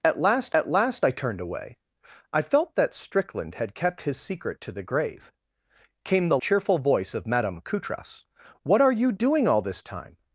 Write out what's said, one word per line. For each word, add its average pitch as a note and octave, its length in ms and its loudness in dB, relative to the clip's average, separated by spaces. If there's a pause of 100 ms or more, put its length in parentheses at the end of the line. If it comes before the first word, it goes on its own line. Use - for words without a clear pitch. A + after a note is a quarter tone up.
At D#3 160 2
last G#3+ 360 0
at D#3 160 2
last G3+ 360 2
I C3 80 4
turned A2 260 -4
away. F2 380 -8 (560)
I D3+ 100 2
felt - 320 2
that D#3+ 180 2
Strickland F#2+ 640 -4
had A2+ 180 -6
kept F3+ 280 -2
his C#3 180 -4
secret - 440 -6
to G#2 100 -10
the F#2+ 100 -8
grave."," B2+ 480 -4 (720)
came F3+ 260 2
the D3 120 4
cheerful G3 380 2
voice B2 360 0
of G#2 120 -6
Madame G#2+ 340 -2
Coutras, - 640 -8 (380)
"what G3 180 4
are C4+ 100 6
you A#3+ 220 2
doing C4 340 2
all A2 140 4
this F#2+ 200 -6
time? D#2+ 360 -12 (180)